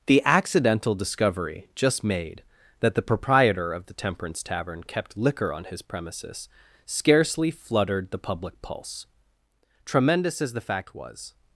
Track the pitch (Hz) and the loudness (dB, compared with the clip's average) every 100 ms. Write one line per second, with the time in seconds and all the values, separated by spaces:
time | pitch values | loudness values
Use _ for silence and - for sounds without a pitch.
0 | - 135 135 175 - - 120 110 117 98 | 6 6 8 4 4 2 4 2 0 -2
1 | 98 - 104 90 80 82 - - 135 - | -4 2 0 2 -6 -8 -14 0 0 2
2 | 107 92 80 - _ _ _ _ 117 - | 0 -2 -4 -12 _ _ _ _ 0 0
3 | - 110 - 135 120 92 85 85 95 - | 0 -2 4 6 6 4 -4 -8 -10 -6
4 | 101 92 85 82 - 87 85 85 82 113 | -6 -4 -8 -8 -6 -6 -6 -10 -8 -8
5 | - 101 127 143 95 76 90 90 - 87 | -8 -2 -2 0 -4 -4 -10 -14 -10 -10
6 | 82 - - - - _ _ _ - - | -8 -12 -12 -14 -18 _ _ _ -8 0
7 | - 151 160 - 160 - - 110 98 98 | 4 4 4 0 -4 -4 0 2 2 0
8 | 95 92 - 85 90 _ - - - - | -4 -8 -6 -6 -8 _ -12 -12 -12 -16
9 | - _ _ _ _ _ _ _ - 139 | -18 _ _ _ _ _ _ _ 0 2
10 | 131 175 180 - 143 117 - 95 - - | 4 4 0 -2 -4 -4 -4 -6 -6 -14
11 | 64 55 - _ _ | -14 -14 -18 _ _